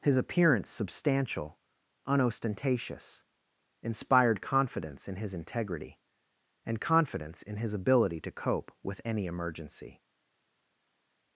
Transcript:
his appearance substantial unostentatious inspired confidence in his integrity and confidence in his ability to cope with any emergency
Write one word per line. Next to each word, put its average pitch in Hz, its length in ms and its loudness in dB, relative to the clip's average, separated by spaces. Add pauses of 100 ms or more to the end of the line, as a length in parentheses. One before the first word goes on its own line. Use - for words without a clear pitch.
his 139 160 4
appearance 139 500 4
substantial 127 920 -2 (480)
unostentatious 127 1160 -2 (600)
inspired 117 580 4
confidence 104 680 -2
in 95 100 -6
his 95 180 -6
integrity 82 640 -6 (680)
and 113 160 -4
confidence 98 640 0
in 107 140 -8
his 107 160 -2
ability 101 480 4
to 92 100 -8
cope 98 400 -4 (100)
with - 220 -6
any 110 240 -2
emergency 85 760 -8 (1400)